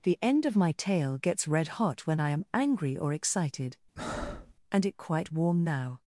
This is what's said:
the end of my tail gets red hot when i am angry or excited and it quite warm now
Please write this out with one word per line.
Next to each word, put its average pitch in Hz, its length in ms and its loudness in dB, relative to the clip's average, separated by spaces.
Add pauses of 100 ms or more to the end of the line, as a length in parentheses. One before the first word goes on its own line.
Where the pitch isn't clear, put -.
the 175 160 2
end 294 280 2
of 226 80 0
my 180 160 6
tail 147 480 0
gets - 280 -2
red 156 200 2 (100)
hot 208 300 -2
when 156 120 2
i 147 120 2
am 151 140 0 (100)
angry 220 420 0
or 147 160 -2
excited 143 640 -2 (920)
and 196 160 2
it - 120 -4
quite 165 340 -4
warm 170 320 2
now 131 360 -2 (180)